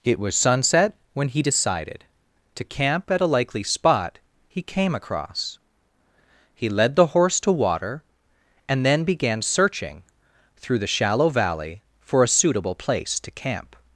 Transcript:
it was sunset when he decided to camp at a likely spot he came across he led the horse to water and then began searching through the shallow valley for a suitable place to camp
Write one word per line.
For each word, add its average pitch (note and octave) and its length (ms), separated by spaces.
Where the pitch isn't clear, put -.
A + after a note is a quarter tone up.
it A#2+ 160
was G2+ 160
sunset D3 580
when C#3 160
he C#3 120
decided G#2 640
to - 80
camp C#3+ 480
at F3+ 100
a F#3 40
likely B2 380
spot A2 560
he - 140
came F#3+ 340
across - 640
he A2 140
led A2 260
the F3 120
horse F3 340
to G3+ 100
water A2 520
and C3 180
then D3 180
began C3+ 380
searching G#2 600
through B2 180
the G2 80
shallow A2+ 420
valley F2 520
for C3 200
a A#2+ 40
suitable G2+ 480
place - 440
to - 120
camp - 440